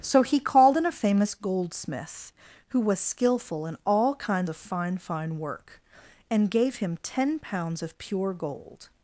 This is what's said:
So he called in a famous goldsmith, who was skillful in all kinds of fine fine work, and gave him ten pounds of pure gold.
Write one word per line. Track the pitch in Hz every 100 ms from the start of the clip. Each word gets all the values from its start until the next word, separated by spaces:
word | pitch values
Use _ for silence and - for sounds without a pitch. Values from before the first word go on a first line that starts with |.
So | - 269
he | 254 285
called | - 262 262 277
in | 330
a |
famous | - 208 202 208
goldsmith, | - 202 185 180 - - 127 160 - - _ - - _
who | 254
was | 214 190
skillful | - - 247 247 - 160 160
in | -
all | - 208 247
kinds | 277 - 190 180
of | 156
fine | - 180 175 185
fine | - 160 160 160
work, | 151 - - - _ - - - _
and | 220 208
gave | 226 254 -
him | 185 170
ten | - - 269 311
pounds | - 190 170 165
of | 165 -
pure | - 190 190
gold. | 180 151 123 - - - _